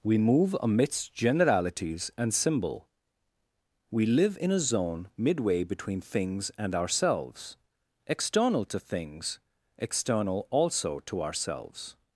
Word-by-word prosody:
"We 110 +1 +3
move 140 - +4
amidst 120 +4 +1
generalities 90 - +2
and 120 -2 -1
symbol... 150 +1 +1 1.0
we 110 0 +2
live 185 - +3
in 175 +3 0
a 195 - +3
zone 90 - -1
midway 110 - +1
between 95 +2 -6
things 95 +2 -3
and 100 -3 -4
ourselves, 85 -7 -1 0.5
external 225 - +2
to - - -5
things, 80 -1 -6 0.4
external 100 -3 -1
also 145 - +1
to - - -6
ourselves." - - -6
110 Hz, 115 wpm, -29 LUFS, 90-140 Hz, 1.0 s, move